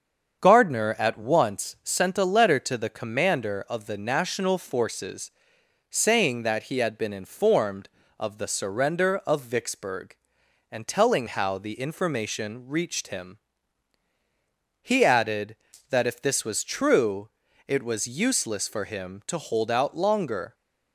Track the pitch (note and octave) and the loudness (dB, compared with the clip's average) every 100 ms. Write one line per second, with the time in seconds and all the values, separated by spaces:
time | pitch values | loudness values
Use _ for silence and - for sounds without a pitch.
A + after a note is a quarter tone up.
0 | _ _ _ _ F#3 A3+ G3 A#2+ G#2+ A2 | _ _ _ _ 8 8 8 2 -2 0
1 | A2 A#2 A2 D#3+ A#2+ G2 - - - - | 0 -2 2 4 2 -2 -10 -12 -6 0
2 | F#3 F#3+ F#3 G#3 A3 C3+ - A#2+ A2 - | 0 2 2 4 4 4 0 -4 -4 -6
3 | A#2 A#2+ F#3 D#3 A2 G2 - A#2 G#2+ G2+ | -6 -2 0 0 -2 -6 -6 -10 -8 -8
4 | G#2 C#3+ F3+ - F#3 F#3 - B2+ A2 - | -2 -2 -2 -2 -2 -2 -2 -2 -2 -4
5 | F#2+ F#2+ - _ _ _ _ _ _ - | -10 -12 -16 _ _ _ _ _ _ 0
6 | - A#3 E3 A#2+ A2+ A2 - C3 A2+ A2 | 2 4 2 0 -2 -2 -2 0 0 0
7 | A2 G2+ F#2 - G#3+ F#3 G#2 G2 - _ | -6 -6 -12 0 4 4 2 -4 -14 _
8 | _ _ A2 G2+ G2+ - G2+ G#2 C#3 E3+ | _ _ -8 -6 -6 -4 -4 0 0 2
9 | F#3 F#3+ - D3+ B2 A#2+ - - G2 F#2 | 0 0 0 -2 0 -4 -4 -10 -8 -8
10 | - _ _ _ _ _ _ A#2 A2 - | -12 _ _ _ _ _ _ -12 -6 2
11 | A#3 F#3 A2+ - G2 G2 G#2+ A2 C3+ - | 4 4 -2 -2 -2 -2 -6 -6 -8 -4
12 | F3+ C3 G#2+ - G#2+ A#2 B2+ D#3 E3+ - | -2 -2 -4 -6 -8 -10 -6 -4 -4 -8
13 | - F#2+ F2+ G#2+ _ _ _ _ _ _ | -8 -10 -10 -20 _ _ _ _ _ _
14 | _ _ _ _ _ _ _ _ - C4 | _ _ _ _ _ _ _ _ 0 4
15 | F#3 B2 A2 G#2+ G#2 A2 _ - _ B2+ | 6 6 2 -4 -6 -12 _ -20 _ 2
16 | A#2+ - C#3 B2+ A2+ G2+ - - C#4+ G3+ | 2 0 -2 -2 -2 -6 -6 -2 2 4
17 | A2 G2 G2+ _ _ _ - C#3 A#2 A2 | 2 -4 -12 _ _ _ -4 -4 -2 -6
18 | A#2+ C3 B3 B3 A2+ G2+ - A2 F#2+ G2+ | -6 -2 0 0 -2 -6 -6 -6 -6 -8
19 | F#2 G2 - E3 - A2+ A2 A#2 C#3 D3+ | -10 -12 -10 -10 -2 -2 2 0 0 0
20 | G3 G#3+ D3+ G2+ E2+ _ _ _ _ | 0 0 -2 -4 -8 _ _ _ _